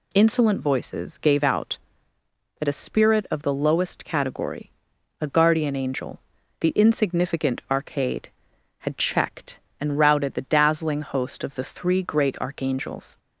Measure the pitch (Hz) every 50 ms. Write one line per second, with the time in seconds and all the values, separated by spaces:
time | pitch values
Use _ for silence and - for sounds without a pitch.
0 | _ _ _ 196 214 220 - - 233 220 202 160 151 147 139 127 - - - 85
1 | 87 - - - - 156 143 143 143 139 107 78 - _ - - _ _ _ _
2 | _ _ _ _ _ _ _ _ _ _ _ _ 151 147 139 - - - - 220
3 | 214 220 220 214 208 - 160 147 - 147 139 139 143 151 160 170 185 - - -
4 | - - - 151 139 135 - - 85 73 80 - - _ _ _ _ _ _ _
5 | _ _ _ _ 156 143 - 165 165 165 165 160 151 143 139 135 131 131 131 -
6 | - - - - _ _ _ _ _ _ _ _ - - - - 214 226 220 -
7 | 214 180 180 170 180 - - 156 - 135 120 - _ _ 135 135 - - - 143
8 | 135 127 120 117 - - _ _ _ _ _ _ _ _ _ _ - - 143 -
9 | - - - 165 - - _ - - - - _ _ _ _ _ 151 151 143 147
10 | 151 147 151 147 143 135 - - 143 _ - 147 151 151 156 147 165 160 147 147
11 | 151 - - 135 127 127 - - - 143 - - 131 - - - - 180 185 190
12 | 180 - - 151 143 139 127 - 127 131 - - 135 135 131 131 - - - -
13 | - - - _ _ _ _ _